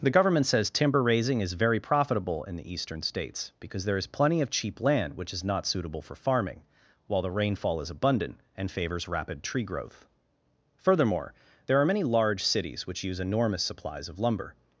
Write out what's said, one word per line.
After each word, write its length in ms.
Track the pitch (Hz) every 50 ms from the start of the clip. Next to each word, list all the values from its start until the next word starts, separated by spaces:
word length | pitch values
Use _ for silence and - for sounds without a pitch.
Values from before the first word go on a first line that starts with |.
| -
The 60 | 135
Government 380 | - 185 190 190 175 151 135
says 240 | - - 113 104 -
timber 320 | - - 151 143 135 143 123
raising 380 | 120 117 117 113 127 135 117
is 120 | 98 87 90
very 260 | 87 113 117 117 104
profitable 640 | - - 147 147 139 - 123 104 90 92 82 76 -
in 100 | - 90
the 180 | 82 - - 90
Eastern 300 | - - - 82 82 -
States 480 | - - 98 78 64 - - - - _ _
because 260 | - - - 98 92
there 120 | 104 101
is 100 | 95 92
plenty 340 | - - - 143 151 170 165
of 80 | 139 123
cheap 320 | - - - 104 98 -
land 340 | 110 135 147 123 87 71 69
which 160 | 82 90 -
is 120 | - 87 87
not 240 | 98 98 90 -
suitable 340 | - - 92 85 82 78 78
for 140 | 73 - 76
farming, 480 | - - 135 131 127 104 87 - - - _ _ _ _ _ _ _ _
while 160 | - 101 92
the 80 | 90 92
rainfall 500 | 90 104 104 104 101 - - 95 82 80
is 100 | 76 82
abundant 480 | 78 73 - 139 135 107 85 67 - - _ _ _
and 140 | - 98 90
favors 360 | - 95 87 80 87 87 -
rapid 360 | 82 85 80 73 - 82 71 -
tree 180 | - - 131
growth. 460 | 110 90 87 71 58 - - - - _ _ _ _ _ _ _ _ _ _ _ _ _ _
Furthermore, 600 | _ _ 190 190 165 139 110 92 82 65 - - _ _ _ - _ _
there 120 | - 135 139
are 60 | 143
many 180 | 165 196 214 180
large 400 | 123 113 113 110 107 104 95 -
cities 440 | - - 110 85 80 64 - -
which 160 | - 90 - -
use 160 | 95 92 90
enormous 420 | 92 92 101 113 120 110 98 87
supplies 480 | - - 85 - - 76 73 71 71 85
of 80 | 80
lumber. 380 | 92 110 120 113 87 - - - _ _ _ _ _